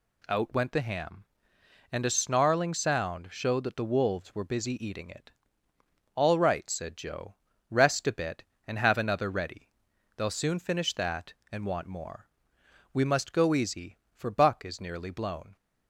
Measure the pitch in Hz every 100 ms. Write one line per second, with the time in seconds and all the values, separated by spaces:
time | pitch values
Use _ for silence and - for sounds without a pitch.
0 | _ _ - 101 120 127 127 156 113 95
1 | 80 95 - _ _ _ _ - _ 123
2 | 123 - - 127 147 165 170 165 156 139
3 | 95 87 92 - 131 127 123 - 113 127
4 | 123 92 - 104 95 120 117 127 110 92
5 | 85 - - _ _ _ _ _ _ _
6 | _ - 151 170 165 85 - - 85 -
7 | 80 78 - - _ _ _ 113 143 -
8 | 139 113 80 - _ _ - 110 117 107
9 | 107 98 104 95 82 - _ _ _ _
10 | _ - 107 - 151 175 - 175 170 -
11 | 87 82 - - _ 104 101 87 85 92
12 | 78 - _ _ _ _ _ _ _ 135
13 | 135 139 - 165 165 147 113 90 87 _
14 | _ _ 123 104 147 123 95 87 90 85
15 | 92 92 107 82 101 104 _ _